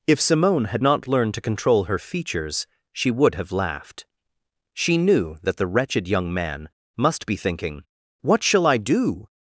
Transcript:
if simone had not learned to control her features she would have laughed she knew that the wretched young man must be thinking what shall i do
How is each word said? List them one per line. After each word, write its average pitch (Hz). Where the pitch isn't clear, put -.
if 151
simone 165
had 113
not 135
learned 120
to -
control 110
her 95
features 80
she -
would 131
have 90
laughed 90
she -
knew 135
that 92
the 95
wretched 101
young 90
man 78
must 143
be 101
thinking 82
what 196
shall 180
i 135
do 123